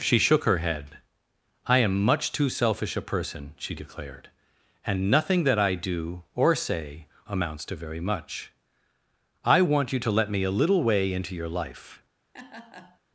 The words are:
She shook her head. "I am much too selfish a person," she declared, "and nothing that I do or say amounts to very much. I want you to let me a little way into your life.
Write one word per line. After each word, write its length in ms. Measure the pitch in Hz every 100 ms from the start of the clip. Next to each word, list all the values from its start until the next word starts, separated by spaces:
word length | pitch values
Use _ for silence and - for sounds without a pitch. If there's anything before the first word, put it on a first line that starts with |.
She 160 | - 117
shook 280 | - 156
her 120 | 120 90
head. 400 | 82 76 71 - _ _ _ _ _ _ -
"I 100 | 127
am 260 | 107 95
much 280 | 104 151 -
too 180 | - 139
selfish 480 | - 117 107 104 107
a 60 |
person," 500 | - 95 82 76 71
she 200 | 71 -
declared, 560 | 78 76 - 71 65 - _ _ _ _ _
"and 280 | - 95 98
nothing 320 | 135 - 185
that 160 | 139 107
I 160 | 101
do 480 | 92 92 85 82 90 -
or 220 | - 147
say 500 | 160 - 87 76 76 - _ -
amounts 380 | 98 85 78 -
to 100 | 85
very 240 | 78 82
much. 540 | 92 92 - - - _ _ _ _ _ _ _ _ _
I 160 | 117 156
want 320 | 175 147 127
you 80 | 131
to 120 | 117
let 180 | 104 101
me 140 | 101
a 160 | 95 98
little 220 | 165 196
way 300 | 117 104 98
into 240 | 92 92 87
your 140 | 82
life. 520 | 87 73 71 - - _ _ _ - - 233 - - 175 _ _